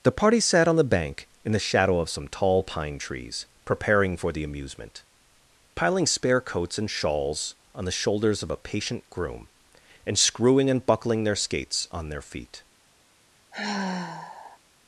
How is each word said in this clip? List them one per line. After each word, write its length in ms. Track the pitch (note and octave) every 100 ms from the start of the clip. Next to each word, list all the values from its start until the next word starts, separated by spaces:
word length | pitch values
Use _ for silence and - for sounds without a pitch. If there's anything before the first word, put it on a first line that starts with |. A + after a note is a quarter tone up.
The 80 | C3
party 280 | - G#3+ A#3
sat 280 | - F3 E3
on 100 | E3
the 160 | C3+
bank 340 | G2 D2 - - _
in 60 | -
the 80 | G#2+
shadow 400 | - G#2+ F#2+ F2
of 100 | D#2+
some 180 | - C#2+
tall 360 | - G2 F#2
pine 340 | - - D2+ C#2
trees, 480 | - C2 A1+ - - _
preparing 520 | - G#2 - G#2 G2 F2
for 140 | F2
the 120 | D#2
amusement, 600 | D2+ C#2+ C2+ - A1 - _ _ _ _ _ _ _
piling 320 | - E3+ F#3 D#3
spare 340 | - B2+ B2+
coats 380 | - F#2 F2 -
and 100 | G#2
shawls 640 | - - D2+ C#2+ D#2 - - _
on 100 | -
the 60 | F#2
shoulders 500 | - - G#2 G#2+ G2+
of 80 | E2+
a 80 | D2
patient 500 | - G#2 - A#2+ _
groom, 360 | - D#2 A#1 G#1+ _ _ - _ -
and 140 | - -
screwing 540 | - - A#2+ C3+ C3+
and 160 | C3 -
buckling 360 | A2 A#2+ A2
their 120 | G#2+
skates 520 | G2+ - E2 B1+ - -
on 180 | F2 D#2
their 120 | D2
feet. 420 | - D2 A#1 - _ _ _ _ _ _ _ _ _ - G#3 G3+ F#3+ F#3 E3+ E3+ - - - - _ _